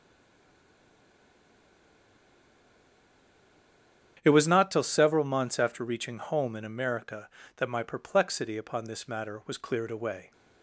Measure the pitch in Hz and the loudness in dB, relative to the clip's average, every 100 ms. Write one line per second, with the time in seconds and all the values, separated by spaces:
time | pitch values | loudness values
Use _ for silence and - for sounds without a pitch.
0 | _ _ _ _ _ _ _ _ _ _ | _ _ _ _ _ _ _ _ _ _
1 | _ _ _ _ _ _ _ _ _ _ | _ _ _ _ _ _ _ _ _ _
2 | _ _ _ _ _ _ _ _ _ _ | _ _ _ _ _ _ _ _ _ _
3 | _ _ _ _ _ _ _ _ _ _ | _ _ _ _ _ _ _ _ _ _
4 | _ - 156 151 151 180 190 160 - - | _ 2 6 6 6 4 4 2 2 4
5 | 151 160 139 135 123 - 117 - 120 117 | 6 4 0 -2 -2 0 0 0 -6 -4
6 | - 113 - 156 127 110 110 113 131 117 | -6 -10 -2 -2 -2 -6 -8 -4 -2 -4
7 | - 107 107 - - - 127 120 113 127 | -6 -14 -14 -20 -20 -6 -4 -2 -4 -10
8 | - 196 185 - 117 107 - 120 113 110 | 0 2 2 -2 -4 -6 -6 -8 -6 -10
9 | - 110 107 107 - - - 120 113 110 | -6 -6 -6 -10 -10 -10 -4 -4 -4 -4
10 | 113 95 - _ _ _ | -6 -6 -12 _ _ _